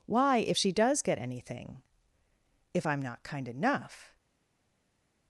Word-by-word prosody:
"Why 260 +4 +4
if 205 -5 0
she 195 - +4
does 240 - +4
get 185 -5 -1
anything!" 125 -1 -11 0.9
"If 175 -2 -1
I'm 145 -2 0
not 120 -3 -9
kind 140 -4 -8
ENOUGH?" 120 +2 -3
165 Hz, 125 wpm, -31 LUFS, -, 0.9 s, Why